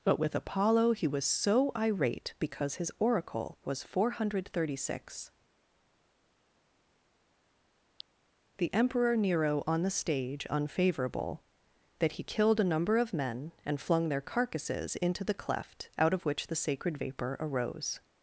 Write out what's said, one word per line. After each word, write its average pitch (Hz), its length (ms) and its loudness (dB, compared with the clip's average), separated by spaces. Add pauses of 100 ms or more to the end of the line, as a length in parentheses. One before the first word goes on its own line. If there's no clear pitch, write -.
But - 160 4
with 151 160 0
Apollo 226 580 2
he 175 140 0
was 143 180 -2
so 247 500 2
irate 202 640 0
because - 360 -2
his 165 240 -4
oracle 202 640 0
was 139 200 -4
four 220 280 0
hundred 208 380 -2
thirty 151 540 -2
six - 280 -14 (3250)
THE - 160 -2
EMPEROR 240 440 4
NERO 160 480 4
ON 165 160 2
THE 185 80 2
STAGE 139 580 -2
unfavorable, 147 920 0 (560)
that 156 160 2
he - 100 -8
killed 214 360 2
a 190 100 4
number 175 300 2
of 233 140 0
men 139 400 -2 (120)
and 147 160 -2
flung 165 280 2
their 139 120 0
carcasses - 760 -4
into 180 260 0
the 202 100 0
cleft - 640 -6
out 160 160 4
of 180 120 -4
which 147 220 -2
the 165 80 -4
sacred 151 420 -2
vapor 135 440 -4
arose. 131 640 -4 (220)